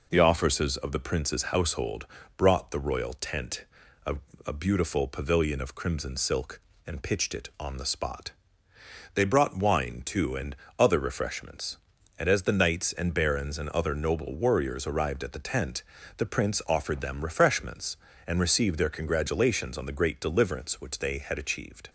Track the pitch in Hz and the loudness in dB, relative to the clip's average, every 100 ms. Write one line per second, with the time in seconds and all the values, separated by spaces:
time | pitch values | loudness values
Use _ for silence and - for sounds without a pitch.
0 | _ 87 82 82 82 - 73 67 71 71 | _ 6 8 6 2 2 -2 -2 -4 -4
1 | - 85 73 73 - 90 85 - 57 55 | 0 -2 0 -4 0 0 0 0 -4 -4
2 | - - - - 95 92 - 76 71 64 | -12 -18 -20 4 6 6 0 -4 -2 -2
3 | 60 64 - 73 62 - - - - _ | -2 -6 -6 -6 -6 -10 -12 -20 -20 _
4 | - 71 - - - 71 90 98 82 73 | -6 -6 -8 -10 -8 -2 2 2 2 0
5 | 67 - 71 85 78 71 64 - 90 80 | -2 -4 2 2 2 -2 -6 -6 -4 -2
6 | 67 65 - 67 - - _ _ - 73 | -4 -4 -2 -2 -4 -14 _ _ -10 -8
7 | - 101 - - - - 73 67 - - | -4 -2 -2 -6 -10 -10 -8 -6 -6 -4
8 | 69 - - _ _ _ _ - - - | -6 -6 -14 _ _ _ _ -20 -20 -20
9 | - - 98 135 143 92 101 87 60 58 | -4 0 4 6 4 2 4 4 0 -6
10 | - 101 69 67 69 67 - - 120 82 | -4 0 0 -2 -6 -10 -16 4 6 6
11 | 67 - 60 - - - - - _ _ | 0 -4 -6 -6 -12 -12 -12 -12 _ _
12 | _ - - 101 92 98 87 82 - - | _ -4 2 2 4 4 4 2 -4 -2
13 | 87 82 76 71 71 76 73 78 78 73 | 0 2 2 0 -2 -6 -2 0 0 0
14 | 78 80 - 76 123 101 65 64 73 73 | 0 0 -2 -2 2 2 2 -4 -4 0
15 | 76 67 64 78 - 127 69 62 - - | -2 -2 -8 -8 -4 -2 -2 -6 -14 -20
16 | - - 117 - 104 - - 78 - 71 | -20 -6 -2 0 0 0 0 0 0 -4
17 | 65 67 80 - 165 - - - - - | -4 -4 -6 4 4 4 -6 -10 -10 -10
18 | - - - 87 87 - 107 80 76 - | -18 -18 -4 0 2 4 2 2 -2 -2
19 | 78 80 76 78 127 101 64 65 65 71 | -2 0 0 2 2 2 -4 -8 -8 0
20 | 85 - 82 87 104 67 69 - 65 - | 0 0 0 4 2 0 -6 -10 -8 -6
21 | 69 69 - 71 65 - 50 - - | -4 -4 -6 -6 -4 -6 -8 -16 -18